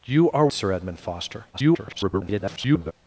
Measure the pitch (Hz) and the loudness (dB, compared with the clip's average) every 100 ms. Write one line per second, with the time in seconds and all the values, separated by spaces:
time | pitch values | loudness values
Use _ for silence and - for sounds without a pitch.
0 | - 143 170 143 147 - 101 92 92 85 | 2 4 4 4 2 2 -2 -2 -4 -8
1 | - 87 - 110 - - 139 165 - - | -8 -8 -10 -12 -14 0 2 2 -2 -4
2 | 98 98 92 101 98 - 127 90 78 - | -2 -2 -2 -4 -4 -4 0 0 0 -12